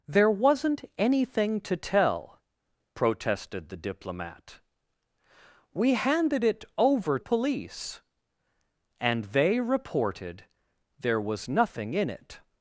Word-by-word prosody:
"There 205 +8 +6
wasn't 285 +7 +3
anything 220 -2 +1
to 190 -3 -3
tell," 185 - 0 0.5
protested 100 -5 -2
the 95 - -11
diplomat. 90 -3 -10 1.1
"We 235 - +3
handed 280 +2 +2
it 220 -2 +1
over 220 - +3
police, 260 - -3 1.0
and 120 -2 0
they 140 - +3
reported 100 - -3 0.5
there 115 -3 0
was 105 -1 -5
nothing 175 - 0
in 205 +2 0
it. - - -13
205 Hz, 100 wpm, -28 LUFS, -, 1.1 s, There